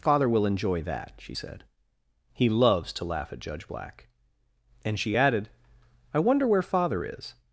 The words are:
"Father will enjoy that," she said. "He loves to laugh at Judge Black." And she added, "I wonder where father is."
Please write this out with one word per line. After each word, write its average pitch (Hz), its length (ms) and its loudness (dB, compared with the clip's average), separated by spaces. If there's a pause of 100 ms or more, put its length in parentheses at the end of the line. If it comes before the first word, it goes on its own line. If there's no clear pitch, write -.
"Father 143 260 4
will 110 180 4
enjoy 98 360 0
that," 76 380 -8
she - 160 -14
said. - 320 -12 (680)
"He 120 160 2
loves 110 460 2
to - 100 -6
laugh 80 280 -6
at 64 80 -14
Judge 80 280 -10
Black." - 440 -12 (760)
And 107 160 -2
she 107 180 0
added, 123 340 2 (640)
"I 147 80 0
wonder 262 280 2
where 196 140 4
father 165 420 -2
is." - 320 -12 (160)